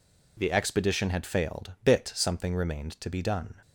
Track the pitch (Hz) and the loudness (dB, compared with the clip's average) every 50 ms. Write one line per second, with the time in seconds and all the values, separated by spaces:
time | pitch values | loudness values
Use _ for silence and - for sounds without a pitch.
0 | _ _ _ _ _ _ _ - 98 82 82 101 - - - 104 92 101 92 - | _ _ _ _ _ _ _ -2 -2 2 2 2 2 2 0 2 2 2 2 2
1 | 98 92 92 90 - - - 95 82 78 - - - - 92 _ - 135 123 - | 0 0 0 -2 -4 0 0 0 0 0 -4 -10 -12 -12 -16 _ 4 4 4 4
2 | - - - - - 95 90 - - 90 87 90 87 85 78 73 71 78 - _ | 2 -8 -6 -2 -2 -2 -2 -2 -2 -2 0 0 0 -2 -2 -4 -6 -8 -10 _
3 | - 85 85 92 90 107 104 87 - - - - - _ | -8 -6 -6 -2 -2 -2 -2 -2 -4 -8 -14 -20 -20 _